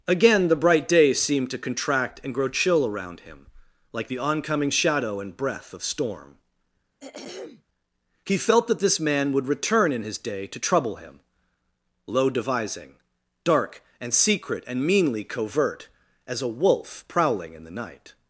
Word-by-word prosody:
Again 195 +1 +5
the 165 - +4
bright 160 0 +3
day 160 -6 +6
seemed 140 -2 0
to - - -6
contract 130 0 -2
and 135 - -7
grow 135 +1 -1
chill 165 +4 +2
around 90 -5 -9
him, 75 -4 -21 0.5
like - - -6
the 130 -1 -6
oncoming 150 +1 -1
shadow 140 - +1
and 100 -3 -11
breath - - -6
of - - -14
storm. 70 0 -5 1.9
He 195 - +1
felt 230 +3 +3
that 225 - 0
this 195 -3 +3
man 140 -2 0
would 135 -1 -1
return 175 +5 +2
in 120 -5 -4
his 105 -1 -7
day 100 0 -8
to - - -12
trouble - - +1
him, - - -20 0.9
low 130 +1 +1
devising, 125 -5 -4 0.5
dark - - +1 0.2
and 120 0 -7
secret 200 - +3
and 125 +3 -3
meanly 160 - +2
covert 110 +1 -3 0.4
as - - -5
a - - -2
wolf - - -1
prowling 80 -1 -1
in 80 0 -18
the 80 - -18
night. - - -12
140 Hz, 155 wpm, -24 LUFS, 115-165 Hz, 1.9 s, day